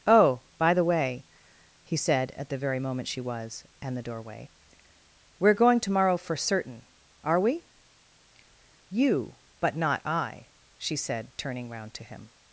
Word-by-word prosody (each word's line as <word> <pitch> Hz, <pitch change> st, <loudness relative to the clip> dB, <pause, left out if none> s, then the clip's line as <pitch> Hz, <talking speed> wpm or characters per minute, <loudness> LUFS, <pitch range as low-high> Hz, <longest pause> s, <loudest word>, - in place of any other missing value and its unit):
"Oh, 210 Hz, -, +8 dB, 0.2 s
by 165 Hz, +1 st, +5 dB
the 180 Hz, 0 st, +3 dB
way," 145 Hz, -7 st, 0 dB, 0.6 s
he -, -, -4 dB
said 130 Hz, -3 st, +1 dB
at 140 Hz, 0 st, -9 dB
the 140 Hz, -, -3 dB
very 135 Hz, -1 st, -2 dB
moment 130 Hz, -1 st, -4 dB
she 130 Hz, -, -4 dB
was 115 Hz, -2 st, -8 dB, 0.2 s
and 130 Hz, -2 st, -6 dB
the 125 Hz, -, -5 dB
doorway, 115 Hz, -1 st, -11 dB, 0.9 s
"we're 210 Hz, +3 st, +7 dB
going 240 Hz, +3 st, +6 dB
tomorrow 190 Hz, -3 st, +3 dB
for 175 Hz, -2 st, -5 dB
certain, 140 Hz, -, -1 dB, 0.4 s
are 165 Hz, +3 st, +3 dB
we?" 250 Hz, -, +1 dB, 1.3 s
"You, 260 Hz, +8 st, +1 dB, 0.2 s
but -, -, 0 dB
not -, -, 0 dB
I," -, -, -3 dB, 0.3 s
she 155 Hz, -, -3 dB
said, 120 Hz, -3 st, -5 dB
turning 125 Hz, -3 st, -6 dB
round 110 Hz, -2 st, -12 dB
to -, -, -11 dB
him. -, -, -17 dB
140 Hz, 155 wpm, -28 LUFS, 125-185 Hz, 1.3 s, Oh